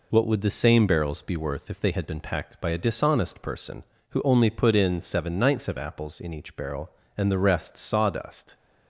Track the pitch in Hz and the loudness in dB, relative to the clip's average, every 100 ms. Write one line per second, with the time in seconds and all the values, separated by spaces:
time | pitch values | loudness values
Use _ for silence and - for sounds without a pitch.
0 | _ 113 113 107 101 - 120 117 101 82 | _ 0 2 0 0 2 6 6 6 4
1 | 73 76 - 85 78 71 - 98 101 87 | 2 -4 -4 -4 -2 -4 -8 -2 -2 -2
2 | 82 80 - 80 - - 87 85 87 - | -4 -8 -6 -6 -6 -6 -4 -2 -2 0
3 | 147 143 85 - - 65 - 52 - _ | 0 0 -2 -6 -10 -10 -10 -14 -16 _
4 | _ - 139 127 113 - 120 107 95 87 | _ -4 2 4 4 4 4 4 2 0
5 | - 90 80 87 127 131 - 67 73 - | -2 -4 -2 0 0 0 -4 -6 -8 -8
6 | 78 - 85 78 - - 69 71 78 _ | -10 -10 -10 -10 -12 -10 -8 -8 -10 _
7 | _ - 101 95 98 85 - - - 107 | _ -2 0 4 4 2 -2 -12 -4 0
8 | 107 82 - - - - _ _ | 0 -2 -10 -16 -18 -20 _ _